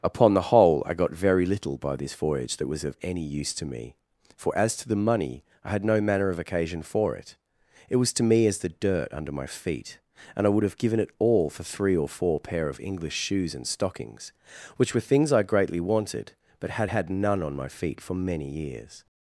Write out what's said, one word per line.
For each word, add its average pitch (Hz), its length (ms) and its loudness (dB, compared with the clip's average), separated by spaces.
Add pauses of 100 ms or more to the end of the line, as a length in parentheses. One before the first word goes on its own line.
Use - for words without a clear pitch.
Upon 104 300 6
the 95 160 2
whole, 90 380 8
I 85 80 -2
got 87 160 0
very 92 340 4
little 90 320 -2
by 71 180 -4
this 69 200 -8
voyage 71 420 -2
that 71 100 -4
was 76 160 -4
of 71 200 -6
any 90 180 -4
use 73 320 -4
to - 120 -8
me; 60 300 -10 (400)
for, - 220 -2
as 110 200 2
to - 120 -14
the 110 60 2
money, 101 480 0 (200)
I - 60 -10
had 101 160 -2
no 110 160 4
manner 98 280 2
of 87 100 -4
occasion 85 420 -2
for 98 340 -2
it; - 220 -18 (500)
it 127 100 0
was 123 160 2
to - 100 0
me 113 240 6
as 98 120 2
the 90 100 -4
dirt 87 440 -2
under 73 180 -8
my 69 140 -6
feet, - 540 -8 (360)
and 101 120 2
I - 20 6
would 104 140 4
have 98 160 -4
given 113 200 0
it - 200 -2
all 104 320 4
for - 100 -16
three 98 340 0
or 73 140 0
four 85 300 -2
pair 82 280 -4
of 71 120 -8
English 82 340 -8
shoes 92 400 -4
and 64 140 -10
stockings, - 680 -6 (420)
which - 200 0
were 120 60 2
things 143 300 2
I 113 120 4
greatly 98 360 2
wanted, 104 520 -2 (280)
but - 220 -6
had 104 80 0
had 92 240 -2
none 98 320 0
on 71 140 -6
my 67 100 -6
feet 71 340 -6
for - 140 -8
many 90 340 -4
years. 69 560 -10 (180)